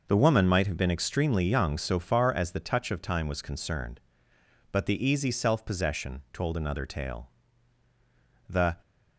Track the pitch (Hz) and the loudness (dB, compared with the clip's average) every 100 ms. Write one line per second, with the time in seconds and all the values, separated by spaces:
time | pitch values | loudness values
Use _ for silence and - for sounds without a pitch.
0 | - 101 147 127 92 92 98 85 90 87 | 2 4 6 6 6 4 2 0 0 0
1 | - 139 151 104 90 127 85 73 - 90 | -2 0 2 2 2 2 0 -2 -2 -2
2 | - 120 127 71 85 - - 123 - 85 | 0 2 2 0 -4 -4 -4 -4 -4 -8
3 | - 85 76 71 - 71 - 78 58 - | -4 -2 -2 -4 -6 -8 -6 -6 -6 -12
4 | _ _ _ _ _ _ _ 98 - 101 | _ _ _ _ _ _ _ -2 0 0
5 | 131 143 135 117 117 110 - 92 82 76 | 0 0 0 0 0 0 -4 -2 -2 -2
6 | 69 65 - - 85 82 76 71 69 - | -8 -12 -14 -6 -4 -2 -4 -4 -6 -6
7 | 67 58 58 _ _ _ _ _ _ _ | -8 -8 -14 _ _ _ _ _ _ _
8 | _ _ _ _ - 90 87 85 _ _ | _ _ _ _ -2 2 2 0 _ _
9 | _ | _